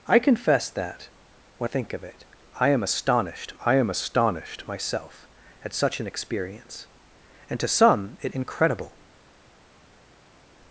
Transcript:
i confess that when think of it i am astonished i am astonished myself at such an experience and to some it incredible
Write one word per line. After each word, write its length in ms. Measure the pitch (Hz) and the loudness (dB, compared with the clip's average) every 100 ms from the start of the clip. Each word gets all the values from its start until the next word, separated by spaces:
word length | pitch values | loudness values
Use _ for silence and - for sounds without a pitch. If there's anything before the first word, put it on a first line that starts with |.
| - | 4
i 100 | 214 | 4
confess 520 | 285 226 - 135 - | 6 4 4 2 2
that 380 | - 90 - - - - - - - | -6 -6 -8 -18 -20 -20 -20 -20 -8
when 120 | |
think 280 | 117 139 117 | -4 -4 -4
of 120 | - | -8
it 220 | 92 - - - - - | -10 -18 -20 -20 -20 0
i 100 | 131 | 2
am 120 | 135 | 2
astonished 760 | 113 - - 123 90 - - - | 0 -2 2 2 0 -8 -14 -4
i 100 | 120 135 | 2 4
am 120 | 113 | 2
astonished 800 | 90 - 127 117 85 - - - | -2 -2 2 2 0 -10 -14 -12
myself 600 | 101 - 101 - - - - - - | -8 -6 -6 -8 -20 -20 -20 -20 -14
at 100 | 104 | -10
such 260 | - 139 - | -2 -2 -2
an 60 | 104 | -8
experience 840 | - - 110 92 104 - - - - - - - - - | -8 -6 -4 -4 -10 -16 -18 -18 -20 -20 -20 -20 -20 -8
and 100 | 123 | -4
to 80 | 120 | -2
some 500 | - 226 123 98 147 | 6 6 6 -2 -6
it 140 | 131 | -6
incredible 640 | 135 127 - 160 110 87 - - - _ _ - _ - - - - - - - - - - - | -4 -6 0 0 0 -8 -14 -20 -20 _ _ -20 _ -20 -20 -20 -20 -20 -20 -20 -20 -20 -20 -20